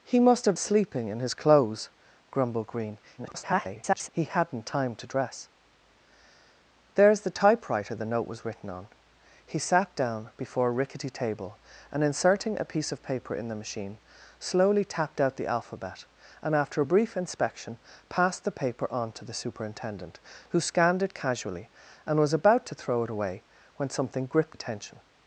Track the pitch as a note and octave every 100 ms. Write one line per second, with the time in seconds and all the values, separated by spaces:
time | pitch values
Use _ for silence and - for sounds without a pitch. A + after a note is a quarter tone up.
0 | - B3 B3 A#3+ G#3+ F3+ - G#3 G3 C3
1 | A2 A2+ B2+ - D3+ D3 A2+ A2 - _
2 | _ _ _ C3+ B2 A2+ G#2+ A#2+ A2 G#2
3 | - - A#2+ - - F#3 - - - F#3+
4 | - - D#3 - C3+ A#2+ - C#3+ C3 A2
5 | A#2+ C3+ B2 - - _ _ _ _ _
6 | _ _ - _ _ _ _ _ _ -
7 | G#3 G#3+ F#3 - G3+ A3+ - A2+ G#2 A2
8 | A2 A#2 - A2+ A2+ G#2+ G2+ F2+ G#2 _
9 | _ _ _ - - D#3+ - F3+ G3 -
10 | B2 A2 A2 - B2+ C3 B2 A#2+ C3+ C#3+
11 | C#3 - A#2 G#2 F#2+ - - - - C#3+
12 | D3 C#3 F3+ G3+ A3 G#3 D#3+ D#3 D3+ C3+
13 | - C3 - C#2 A2+ G#2+ G#2+ A2+ G2 A2+
14 | _ - - _ - F3+ G3 G#3 G3 -
15 | D3+ - C3+ - F#2 A#2 - G#2 F#2 -
16 | - _ - - D#3 D3+ C#3 - C#3 F#3
17 | A3+ F#3 F3+ - A#2+ - - A#2 - -
18 | _ - F#3 F3 G#3 - C3+ - C3+ B2+
19 | A2+ - A2 A#2 B2 - A2 G#2+ A2+ G2+
20 | E2+ - - - - F3 - - E3+ F#3
21 | F#3+ - C#3 B2 G#2 F2 A2 - - -
22 | - D3+ D3+ D#3 G3+ B3 - - - A#2+
23 | A2+ G#2+ G2+ F#2+ _ _ - - C#3 -
24 | C3 C3 C3 D#3+ D#3 - - G#2 - -
25 | _ _